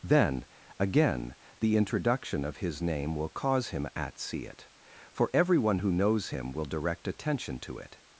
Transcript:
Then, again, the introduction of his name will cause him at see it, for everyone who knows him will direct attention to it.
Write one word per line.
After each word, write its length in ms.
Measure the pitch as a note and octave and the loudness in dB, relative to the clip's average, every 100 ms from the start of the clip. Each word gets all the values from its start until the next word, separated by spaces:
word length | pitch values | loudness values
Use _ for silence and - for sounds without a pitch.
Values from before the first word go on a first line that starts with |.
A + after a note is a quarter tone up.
Then, 420 | F2+ D3 F2+ C2 - - - - | 4 4 4 0 -6 -20 -20 -2
again, 560 | G2 B2+ D3 C2 A#1+ - - - | 2 4 4 2 -4 -10 -20 -2
the 180 | A2 G#2+ | 2 4
introduction 680 | G#2 G#2+ A#2 B2+ - D#2 | 2 2 2 0 -2 -2
of 140 | C#2+ - | -2 -4
his 240 | F#2 D#2+ | -4 -2
name 340 | E2+ D2 D2 | -2 0 -2
will 140 | D#2 D#2 | -2 -4
cause 400 | - C#3 C3 A#2+ | -2 0 0 0
him 180 | D2+ C#2 | -4 -4
at 220 | - C#2 - | -4 -8 -8
see 280 | - D2+ | -8 -8
it, 240 | G#1+ - - - - - - | -8 -14 -20 -20 -20 -20 -18
for 200 | - - | -2 0
everyone 460 | C#3+ F3+ E3+ G#2+ F#2+ | 2 4 4 4 2
who 140 | G2 | 2
knows 380 | F2+ G2+ A2+ - | 2 2 2 -2
him 240 | C#2+ B1+ | -6 -6
will 120 | C2+ | -4
direct 440 | D2+ D#2 E2 E2+ - | -4 -2 -2 -4 -6
attention 520 | - D3+ C#3+ - B1+ | -6 -4 -4 -4 -10
to 180 | - A#1 | -8 -12
it. 220 | G1+ - - | -12 -20 -20